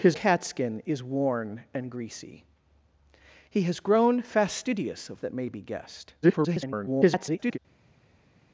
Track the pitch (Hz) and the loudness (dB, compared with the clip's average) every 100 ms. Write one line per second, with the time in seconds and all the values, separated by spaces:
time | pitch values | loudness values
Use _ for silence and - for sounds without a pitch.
0 | 185 147 208 175 - - 123 110 - 143 | 4 4 2 2 0 -4 -4 -4 -4 -6
1 | 127 135 139 120 110 113 - 135 123 123 | -4 -2 0 0 -4 -10 -10 -8 -8 -10
2 | 113 - - 78 _ _ _ _ _ _ | -10 -12 -16 -20 _ _ _ _ _ _
3 | _ _ - - _ 208 175 180 - 220 | _ _ -20 -20 _ 0 0 -2 2 6
4 | 233 247 233 214 202 - - 202 120 82 | 6 4 0 0 2 -2 -4 -2 -4 -6
5 | - 95 - 127 123 107 95 104 - - | -14 -8 -8 -6 -6 -8 -8 -10 -10 -20
6 | - _ 165 165 156 165 135 110 104 135 | -20 _ 4 4 0 0 -2 -4 -2 4
7 | 170 180 - 160 240 - _ _ _ _ | 4 2 -2 -2 -2 -4 _ _ _ _
8 | _ _ _ _ _ | _ _ _ _ _